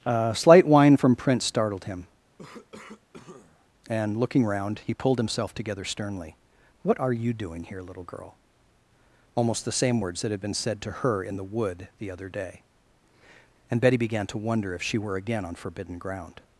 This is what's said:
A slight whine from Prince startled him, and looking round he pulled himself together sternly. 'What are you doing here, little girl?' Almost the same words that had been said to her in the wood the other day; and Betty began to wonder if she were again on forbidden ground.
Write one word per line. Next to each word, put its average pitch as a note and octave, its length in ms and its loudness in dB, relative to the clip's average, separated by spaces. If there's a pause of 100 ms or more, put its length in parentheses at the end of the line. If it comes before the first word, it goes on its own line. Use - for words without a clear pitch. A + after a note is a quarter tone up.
A A#2 300 2
slight E3+ 320 10
whine C#3+ 320 10
from C3 220 6
Prince B2+ 260 0
startled G#2+ 400 -2
him, F2+ 240 -10 (1800)
and G#2+ 260 -2
looking B2 300 2
round G2+ 400 -2
he A2+ 80 -4
pulled C3 240 2
himself A2 360 -2
together G2+ 300 -8
sternly. F#2+ 540 -8 (460)
'What F#3 160 2
are C3 120 0
you A#2 220 -2
doing E2+ 300 -8
here, F#2 180 -12
little F#2 220 -14
girl?' - 340 -14 (960)
Almost A#2 300 0
the A2+ 60 -2
same A#2+ 280 2
words F2+ 240 -4
that A#2 80 -2
had G2+ 120 -2
been G2+ 120 -4
said G2+ 300 -4
to G#2+ 80 -6 (100)
her G#2 220 0
in G2 140 -8
the G2 140 -10
wood G2 460 -4
the G2+ 140 -8
other F#2+ 180 -12
day; F#2 320 -8 (1080)
and A#2+ 100 2
Betty B2+ 160 6
began A2 300 -2
to - 100 -10
wonder G#2 380 -2
if E2+ 80 -10
she - 160 -2
were G#2 160 -4
again G2+ 280 -4
on E2+ 120 -8
forbidden F2+ 420 -10
ground. F#2 440 -10 (180)